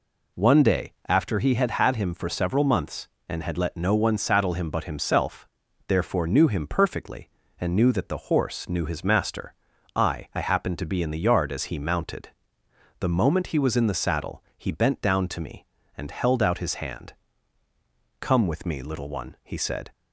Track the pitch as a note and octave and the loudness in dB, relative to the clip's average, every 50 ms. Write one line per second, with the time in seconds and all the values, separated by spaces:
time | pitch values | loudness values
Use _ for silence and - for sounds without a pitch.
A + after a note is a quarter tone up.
0 | _ _ _ _ _ _ _ - F#2 A#2 C#3 D3+ C#3 A2+ F2 C2+ - - _ _ | _ _ _ _ _ _ _ 2 4 6 6 8 6 6 4 2 -2 -8 _ _
1 | _ - F2+ F#2 - - A2+ G2+ G#2 C3+ B2 A2 C3 A#2+ - - G#2+ B2 C3+ A2 | _ 0 0 0 2 0 -2 0 2 2 2 2 0 0 2 2 2 2 2 0
2 | G2+ F2+ E2+ - - E2+ - - F#2+ F2+ B2+ C#3 D3 C#3 B2+ F2+ D2 - - - | -2 -2 -2 -4 -4 -6 -2 -2 -2 0 0 0 2 2 2 0 0 -4 -10 -16
3 | - _ _ _ _ - E2 E2 D#2+ E2+ D#2 E2+ F2+ - _ E2+ E2+ F#2 G#2 G#2+ | -16 _ _ _ _ -6 -6 -4 -4 -4 -2 -2 -2 -2 _ -2 0 0 2 2
4 | A2 A2+ A2 G2+ - - G#2+ G2+ G2+ F#2 F2 F2+ F2 D#2+ D2+ E2 - D#2+ D#2 D2+ | 2 2 2 0 0 0 0 2 2 0 -2 -2 -2 -2 -4 -4 -6 -6 -8 -6
5 | - - - A#2 C2+ D2+ - - - _ _ _ _ _ _ _ _ - F#2+ F#2 | -2 0 2 2 2 0 -6 -14 -20 _ _ _ _ _ _ _ _ 0 0 0
6 | E2+ - - F2+ E2 E2 F#2+ C3+ E3 C3+ G#2+ F2 D2 - - - G3 F#3+ - - | 0 0 -2 -2 0 2 4 4 4 4 2 -2 -2 -2 0 0 0 0 0 -8
7 | - - - A1 - _ _ _ _ _ _ _ F2+ F2 F2+ G2+ A#2 B2+ A2+ G2+ | -10 -8 -14 -14 -14 _ _ _ _ _ _ _ -2 0 2 4 4 4 4 2
8 | - _ - - - - - - - - - - - - F2+ F2 E2 D2+ E2+ D2+ | -2 _ -8 -8 -2 0 0 0 0 0 -8 -12 -8 -4 -2 -2 -2 -2 -6 -4
9 | - F#2+ G#2+ G2+ - - - - - - _ _ _ _ _ _ _ _ _ A#2 | 0 2 2 2 0 -2 -8 -10 -12 -12 _ _ _ _ _ _ _ _ _ 0
10 | A2+ E2+ C#2 A#1+ - _ _ F#2 - - F#2+ F#2 - G#2 F2 D#2 F#2 D#2 F#2+ F2+ | 0 0 0 -4 -10 _ _ -6 -2 0 -2 0 0 -2 -4 -4 -2 -2 0 0
11 | E2+ D#2 D#2 D#2+ E2+ A2+ A#2+ F#2 D2 C#2+ C#2 C2+ - - F2 D2 C#2+ E2 F2 F2 | 0 -2 -2 0 2 2 4 4 2 0 -4 -8 -6 -6 -6 -4 -2 -2 -2 -2
12 | D#2+ - - - - - _ _ _ _ _ _ _ _ _ _ _ _ _ _ | -2 -6 -10 -12 -12 -16 _ _ _ _ _ _ _ _ _ _ _ _ _ _
13 | - F2+ E2+ F2 G#2 C#3 E3+ F#3 F3+ - - D3+ C#3 C3 G#2+ A#2+ A#2+ G#2+ F#2 - | -2 0 2 4 4 4 4 2 0 0 0 2 2 2 2 2 2 2 0 0
14 | - F#2+ D#2+ D2+ - G1+ G1+ - _ _ _ _ - F#2 D#2 - A2+ C3 C#3 _ | -2 0 -2 -2 -2 -6 -12 -14 _ _ _ _ -6 -6 0 2 0 0 0 _
15 | - G2+ F#2+ F#2+ F#2 F2 - F2+ E2 A#1 - - _ _ _ _ _ _ _ - | 0 0 2 2 0 -2 -2 -6 -6 -8 -10 -16 _ _ _ _ _ _ _ -10
16 | D2 - - - - B2 C3 A#2 A2 F#2 F2 - F2+ E2 - - D2 C#2 A#1+ A#1 | -10 -10 -6 -2 0 0 2 4 2 0 2 0 -4 -6 -6 -6 -8 -10 -10 -12
17 | - - - _ _ _ _ _ _ _ _ _ _ _ _ _ _ _ _ _ | -16 -18 -20 _ _ _ _ _ _ _ _ _ _ _ _ _ _ _ _ _
18 | _ _ _ _ - - C3 B2 G#2+ F2 D#2 - - F2 D#2 C2+ C2 D2 D#2+ D2+ | _ _ _ _ 0 2 4 4 4 2 0 -2 -4 -4 -4 -4 -6 -8 -6 -6
19 | C#2+ D2 C#2+ C2+ A#1+ B1+ - _ _ - - D#2+ - - A#1+ G1+ G#1 - _ _ | -6 -6 -6 -8 -8 -10 -14 _ _ -10 -6 -6 -4 -4 -4 -6 -6 -12 _ _
20 | _ _ | _ _